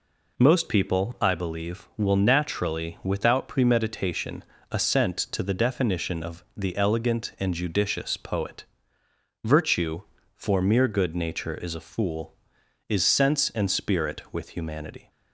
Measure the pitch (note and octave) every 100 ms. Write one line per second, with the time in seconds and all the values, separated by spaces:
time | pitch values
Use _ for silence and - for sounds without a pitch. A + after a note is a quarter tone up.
0 | _ _ _ _ C3 F3 - G#2 F#2 F#2
1 | G#2 - G2 F2 E2+ E2 E2 F2+ - -
2 | G2+ G2 G#2 C#3 D3+ - E2+ D#2+ E2 -
3 | F#2 G2 A#2 C3 - - B2 A#2 A2 -
4 | F#2 E2+ F2 F2 - - _ - - C3+
5 | G#2+ F2+ - - F#2+ F#2 A#2+ - B2 F2+
6 | - E2 E2+ E2 _ - F#2+ F#2+ G2+ A#2
7 | A#2 A2+ - - F#2+ E2+ F2 F#2+ G2+ -
8 | - - - F2 D#2 - - _ _ _
9 | _ _ _ _ G#2+ D3+ - - D#2+ D#2+
10 | - _ _ _ - F#2+ F#2+ A#2 B2+ G2+
11 | F2+ E2+ E2 D#2+ E2 D#2+ F2 E2 - -
12 | F#2+ D#2+ D#2 _ _ _ _ _ _ G#2
13 | - - C#3 D3+ - A2 G2+ - - F2+
14 | D2+ - - E2+ - - D#2+ D#2 D#2 -
15 | - _ _